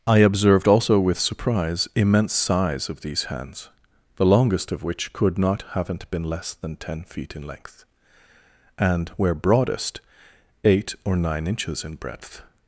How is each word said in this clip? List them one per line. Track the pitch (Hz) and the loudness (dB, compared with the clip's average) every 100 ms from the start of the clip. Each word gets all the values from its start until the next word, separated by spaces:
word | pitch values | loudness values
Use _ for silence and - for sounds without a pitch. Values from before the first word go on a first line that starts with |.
| - | 4
I | 110 | 6
observed | 104 98 101 98 101 | 6 6 4 6 6
also, | 107 - 104 | 4 4 2
with | 92 87 | 2 0
surprise, | - 107 - 110 82 85 - | -4 -4 -2 -2 -2 -4 -4
immense | - 101 104 107 | 0 4 4 2
size | - - 92 92 71 - | -4 -2 0 0 -4 -8
of | 78 | -8
these | 78 73 | -6 -8
hands, | - 65 67 - - _ _ _ _ | -6 -10 -10 -16 -20 _ _ _ _
the | - | 0
longest | 92 104 127 92 - | 4 4 4 -2 -4
of | 85 | -6
which | 82 - - | -6 -6 -10
could | - 101 95 | 0 0 2
not | 95 101 - | 0 -2 -6
haven't | 95 87 87 - | -6 -4 -8 -6
been | 85 | -6
less | 82 82 - | -4 -6 -8
than | - 82 78 | -10 -12 -10
ten | - 80 | -10 -10
feet | 87 - 67 | -10 -12 -10
in | 76 71 | -12 -12
length, | 67 - - _ _ _ _ _ _ _ _ _ - | -14 -18 -20 _ _ _ _ _ _ _ _ _ -2
and, | 95 87 85 - | 0 0 -4 -2
where | 92 78 | 0 0
broadest, | 92 117 127 - - - _ _ - _ _ _ | 2 2 2 -4 -8 -12 _ _ -20 _ _ _
eight | 110 98 - - 104 | 4 4 0 -8 -2
or | 90 | -2
nine | 82 78 82 | 0 -2 -4
inches | 113 - 73 | -4 -6 -8
in | 80 78 | -10 -10
breadth. | 65 57 - - - _ | -12 -12 -18 -20 -20 _